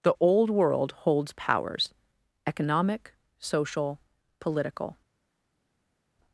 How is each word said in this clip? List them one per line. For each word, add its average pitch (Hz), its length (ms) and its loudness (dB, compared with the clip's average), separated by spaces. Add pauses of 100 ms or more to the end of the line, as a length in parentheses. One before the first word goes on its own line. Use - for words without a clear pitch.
The 175 160 4
old 202 300 4
world 139 440 2
holds 147 420 -2
powers - 600 -2 (540)
economic, 165 640 -2 (240)
social, 147 640 -4 (400)
political. - 560 -6 (1400)